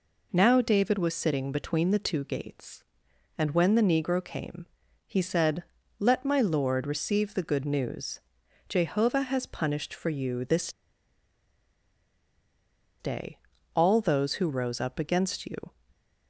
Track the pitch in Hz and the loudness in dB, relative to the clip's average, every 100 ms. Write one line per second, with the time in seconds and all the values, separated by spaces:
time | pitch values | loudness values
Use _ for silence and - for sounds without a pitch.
0 | _ _ _ 175 214 254 240 202 196 202 | _ _ _ 4 6 4 4 2 4 0
1 | 170 - 160 139 135 139 - 160 175 202 | 0 0 -2 0 -2 -6 -2 0 2 0
2 | - 147 139 127 - - - - _ _ | 0 -4 -4 -6 -8 -14 -20 -20 _ _
3 | _ _ _ - 151 160 180 220 208 160 | _ _ _ -4 0 4 4 4 4 2
4 | 156 180 - - - - 170 _ _ _ | 2 -2 -4 -8 -8 -12 -16 _ _ _
5 | _ 190 175 175 156 151 - _ _ _ | _ -2 0 2 2 0 -10 _ _ _
6 | 208 254 269 285 208 151 131 131 135 147 | 0 2 0 0 2 2 0 0 -2 -6
7 | - 208 208 - 165 143 143 143 127 - | -2 -2 0 -4 -2 -2 0 -2 -2 -6
8 | - - _ _ _ _ _ 185 170 208 | -10 -14 _ _ _ _ _ -2 0 2
9 | 233 269 262 262 - - 151 147 - - | 2 0 -2 -4 -4 -4 -2 -2 -6 -6
10 | 170 143 131 123 127 165 - - _ _ | -6 -2 -2 -2 0 -2 -2 -14 _ _
11 | _ _ _ _ _ _ _ _ _ _ | _ _ _ _ _ _ _ _ _ _
12 | _ _ _ _ _ _ _ _ _ _ | _ _ _ _ _ _ _ _ _ _
13 | 139 123 - - _ _ _ - 175 220 | -8 -6 -8 -14 _ _ _ 2 4 4
14 | 196 139 143 - 170 131 123 120 127 - | 2 0 0 -2 -2 -2 -4 -4 -6 -4
15 | 147 175 185 - - - - _ _ _ | -2 0 0 -4 -10 -12 -12 _ _ _
16 | _ _ | _ _